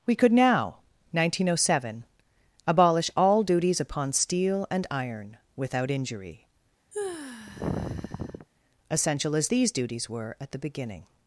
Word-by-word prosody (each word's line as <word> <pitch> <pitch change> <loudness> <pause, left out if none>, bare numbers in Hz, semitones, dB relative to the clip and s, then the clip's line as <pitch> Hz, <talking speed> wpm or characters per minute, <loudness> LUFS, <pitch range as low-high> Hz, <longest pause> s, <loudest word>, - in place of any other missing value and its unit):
We 240 - +3
could 245 +1 +5
now 250 -2 +5 0.4
(nineteen 170 +3 +1
oh 175 - +2
seven) 125 -8 +1 0.6
abolish 170 -1 +4
all 200 +4 +5
duties 180 -3 +2
upon 140 -2 -5
steel 190 +7 +1
and 185 0 -2
iron 115 -5 -7 0.2
without 130 0 -4
injury, 115 - -7 2.4
essential 155 -1 0
as 155 -1 +2
these 240 +2 +2
duties 120 - -5
were 115 0 -9
at 140 0 -13
the 135 - -8
beginning. 135 - -10
155 Hz, 125 wpm, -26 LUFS, 125-180 Hz, 2.4 s, could